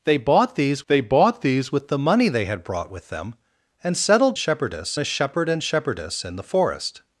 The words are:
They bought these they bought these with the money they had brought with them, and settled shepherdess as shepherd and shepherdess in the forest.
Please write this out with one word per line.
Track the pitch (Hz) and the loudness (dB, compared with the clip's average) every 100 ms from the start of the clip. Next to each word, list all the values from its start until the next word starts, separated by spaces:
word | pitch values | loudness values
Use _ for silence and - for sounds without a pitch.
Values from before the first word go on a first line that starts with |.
They | - 151 | 2 0
bought | 120 165 254 | 4 4 4
these | - 139 143 - | 0 0 -2 2
they | 143 | 2
bought | 110 135 202 226 | 4 4 4 2
these | 139 131 131 | 0 0 0
with | 143 - | -4 -2
the | 143 | -2
money | 143 220 233 | 2 2 2
they | 117 98 | 0 -2
had | 101 | -4
brought | - 90 85 | -4 -6 -6
with | 92 - | -12 -10
them, | 82 95 117 _ _ _ _ | -10 -10 -14 _ _ _ _
and | 180 175 | -4 -2
settled | - 220 269 - | 2 4 4 0
shepherdess | - 151 120 82 - - | -4 -2 -4 -6 -8 -6
as | 143 | -4
shepherd | - 139 170 165 | -2 -2 -2 -2
and | 160 | -2
shepherdess | - 156 151 90 80 - | -2 -2 -2 -6 -8 -10
in | 90 90 | -10 -10
the | |
forest. | - 185 151 69 - - _ _ | -2 0 0 -2 -10 -12 _ _